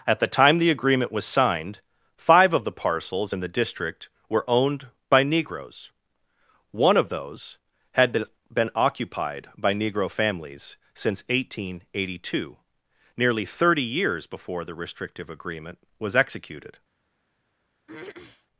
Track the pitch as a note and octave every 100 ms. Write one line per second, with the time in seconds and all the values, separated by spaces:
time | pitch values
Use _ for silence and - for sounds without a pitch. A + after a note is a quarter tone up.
0 | - A2 A2 - C#3 E3+ E3+ D3+ C3+ C3
1 | A#2+ G#2+ - - B2 E2 E2+ G#2+ _ _
2 | _ _ - E3+ F#3 D#3+ G#2 - F#2+ E2
3 | - F#2+ G#2 F#2+ F2+ A#2 A2+ - E2 -
4 | - _ _ G#2+ - A#2+ C3+ C#3+ - _
5 | _ C3+ C#3 D#3+ C3+ D#2+ C2 - - _
6 | _ _ _ _ _ _ _ G#2 D3+ G3+
7 | G#2 E2 C#2+ E2+ - - _ _ _ -
8 | B2+ A#2 G#2+ _ _ A#2+ A2+ A2 C3 -
9 | A#2 - D2+ C#2+ - - G2+ G2+ G#2+ G2+
10 | F#2 - G#2+ F2+ D2+ C#2+ - - _ -
11 | A2+ G2 - B2+ B2+ - F#2+ F2 _ G#2
12 | F#2+ F2+ - D#3+ D2+ - _ _ _ _
13 | _ - B2 A2 G2 - F3 D#3+ A#2+ C#3
14 | G3 E2 - E2 - F2+ E2 E2 E2+ -
15 | F#2 - E2 D#2+ F2+ E2 D#2+ D#2+ _ _
16 | G#2+ A#2 C3+ - - D2 - - _ _
17 | _ _ _ _ _ _ _ _ _ -
18 | - F4 F4 _ _